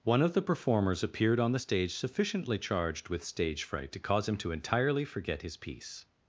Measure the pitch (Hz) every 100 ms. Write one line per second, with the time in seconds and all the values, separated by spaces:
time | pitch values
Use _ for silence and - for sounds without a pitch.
0 | 110 123 170 180 - 175 - 110 98 87
1 | 85 - 110 120 117 127 - 98 90 -
2 | 127 - 202 196 143 104 - 95 85 78
3 | - 85 - - 82 76 - 78 69 92
4 | - 101 104 104 90 82 - 117 135 143
5 | 147 101 87 76 85 - - 62 - -
6 | - _